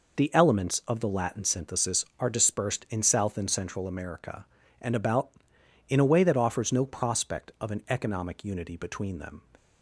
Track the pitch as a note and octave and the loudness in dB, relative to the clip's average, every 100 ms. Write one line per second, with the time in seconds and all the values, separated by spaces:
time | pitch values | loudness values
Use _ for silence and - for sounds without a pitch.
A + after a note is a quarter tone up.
0 | _ - C#3+ D#3+ E3+ G2+ F2+ - - A#2 | _ -2 2 6 6 6 0 -4 -4 -2
1 | G#2+ F#2+ F2+ - G2 G2 D#2+ F2+ F#2 F2+ | -2 -2 -4 -4 -4 -4 -4 -2 0 -2
2 | - _ B2 A2+ - - G2+ - - A2 | -4 _ -2 2 2 2 -2 -4 -6 0
3 | G#2 A#2 G#2 - G2 - F#2+ - F#2 F#2 | 2 4 2 0 -2 -2 -4 -6 -6 -6
4 | F2+ E2 - - - _ _ _ B2 A#2 | -8 -10 -12 -14 -16 _ _ _ -2 0
5 | A2 A#2+ - _ _ _ _ _ _ C3+ | 2 0 -2 _ _ _ _ _ _ 4
6 | C#3 E3 F3 C3+ A#2 B2+ A2+ B2+ C3+ - | 6 6 6 4 2 0 0 0 -2 -2
7 | A#2+ A2+ - E2 - _ A2 G2+ - B2+ | -2 -2 -4 -6 -10 _ -6 -6 -4 -4
8 | A2+ F#2+ F2 - G#2 F#2 E2+ E2+ F2 - | -2 -4 -6 -8 -8 -6 -8 -10 -10 -6
9 | G2 E2+ D2 D2+ _ _ _ _ | -6 -6 -12 -16 _ _ _ _